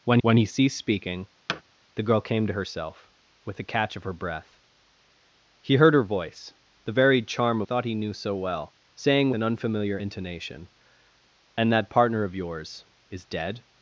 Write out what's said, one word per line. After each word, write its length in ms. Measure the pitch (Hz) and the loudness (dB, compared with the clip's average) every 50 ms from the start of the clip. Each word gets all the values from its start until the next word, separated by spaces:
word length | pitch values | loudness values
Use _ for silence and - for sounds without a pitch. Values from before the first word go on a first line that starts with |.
| _ | _
When 160 | 120 120 120 | 4 4 6
when 160 | - 117 113 | 6 6 6
he 100 | 117 110 | 6 4
ceased 300 | 101 - - 135 135 - | 4 2 2 2 2 2
speaking, 520 | - - - 107 95 - 90 90 90 98 _ _ _ _ - - - _ _ _ _ _ _ _ | -2 -2 -2 -2 -2 -2 -6 -6 -6 -8 _ _ _ _ -8 -8 -8 _ _ _ _ _ _ _
the 80 | - | -6
girl 180 | 107 113 117 107 | 0 2 0 0
came 280 | - - 117 110 110 101 | 2 0 0 0 0 0
to 60 | 95 | -2
herself 560 | 101 95 - - 87 80 80 - - - _ _ _ _ _ _ _ _ | -4 -6 -6 -8 -10 -10 -10 -12 -16 -20 _ _ _ _ _ _ _ _
with 140 | 107 98 - | -12 -10 -10
a 40 | 98 | -10
catch 320 | - - 113 107 104 - | -4 -2 -2 -2 -2 -6
of 80 | 98 - | -10 -10
her 100 | 95 90 | -10 -8
breath. 440 | 82 95 87 80 78 - _ _ _ _ _ _ _ _ _ _ _ _ _ _ _ _ _ _ _ _ _ _ _ | -6 -6 -8 -8 -8 -10 _ _ _ _ _ _ _ _ _ _ _ _ _ _ _ _ _ _ _ _ _ _ _
He 140 | _ - 135 | _ 0 4
heard 180 | 131 156 160 151 | 6 6 6 6
her 100 | 143 117 | 4 2
voice, 500 | 95 104 92 85 80 - - - - _ _ _ _ _ _ _ | 2 -2 -4 -4 -6 -12 -18 -20 -20 _ _ _ _ _ _ _
the 60 | - | -2
varied 360 | 104 127 131 135 131 127 110 - | 2 4 4 4 4 2 0 -2
charm 340 | - - 120 120 117 110 | -4 -2 0 0 0 -2
thought 220 | 101 - 123 123 120 | -2 -2 -4 -4 -2
he 100 | 117 110 | -4 -4
knew 180 | 107 107 107 | -4 -4 -6
so 220 | 98 - - 107 101 | -8 -6 -6 -4 -4
well, 400 | 95 92 92 87 78 76 - _ _ _ _ _ | -4 -4 -4 -6 -6 -8 -12 _ _ _ _ _
saying 340 | - - 143 139 139 139 135 123 | -2 0 2 2 4 2 2 0
an 80 | 110 | 0
unfamiliar 560 | 113 113 117 110 - 117 110 107 104 101 101 | 0 -2 -2 -2 -4 -4 -2 -2 -2 -2 -4
intonation: 720 | 98 101 101 - 101 92 90 87 82 - - - 78 85 - _ _ _ _ _ _ _ _ _ _ _ _ _ _ _ _ _ | -4 -6 -8 -8 -8 -10 -10 -10 -12 -12 -14 -14 -16 -18 -20 _ _ _ _ _ _ _ _ _ _ _ _ _ _ _ _ _
"And 160 | - 113 113 | 0 2 4
that 180 | 117 110 104 - | 4 2 2 2
partner 320 | - 123 120 117 113 110 | 4 4 4 4 4 0
of 140 | 107 95 90 | -2 -2 -4
yours 500 | 95 90 85 82 80 78 - - - _ _ _ _ _ _ | -6 -6 -6 -6 -8 -10 -12 -16 -20 _ _ _ _ _ _
is 160 | 101 90 - | -14 -14 -12
dead?" 380 | _ - 85 80 90 117 120 _ _ _ _ | _ -6 -6 -4 -6 -6 -10 _ _ _ _